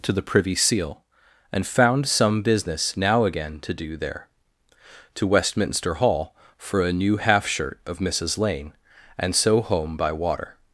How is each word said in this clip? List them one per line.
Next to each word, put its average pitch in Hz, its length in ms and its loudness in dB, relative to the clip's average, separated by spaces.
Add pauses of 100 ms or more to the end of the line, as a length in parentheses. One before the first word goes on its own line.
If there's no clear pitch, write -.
To - 100 0
the 95 100 0
Privy 92 320 2
Seal, 85 460 -2 (500)
and 95 160 -2
found 131 400 4
some 107 340 2
business 104 560 0
now 107 280 2
again 78 360 -4
to - 120 -6
do 80 240 -8
there. 76 300 -8 (880)
To 104 120 0
Westminster 92 680 2
Hall 85 400 0 (220)
for - 240 -2
a 90 120 2
new 98 240 2
half 104 280 2
shirt - 400 -6
of 85 160 -8
Missus 87 360 -4
Lane, 76 360 -4 (440)
and 90 180 -4
so 110 260 4
home 80 360 -2
by 78 160 0
water. 80 420 -4 (180)